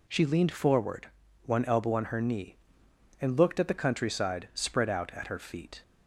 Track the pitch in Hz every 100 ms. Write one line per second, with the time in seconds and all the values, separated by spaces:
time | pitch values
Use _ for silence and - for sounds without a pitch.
0 | _ - 151 160 180 - 143 135 101 92
1 | - - _ _ - 117 123 117 113 113
2 | 113 113 117 110 90 - _ _ _ _
3 | _ - 131 127 175 - 170 180 139 117
4 | 113 - 98 90 - - - 131 110 92
5 | 87 - - 90 - 87 - - _ _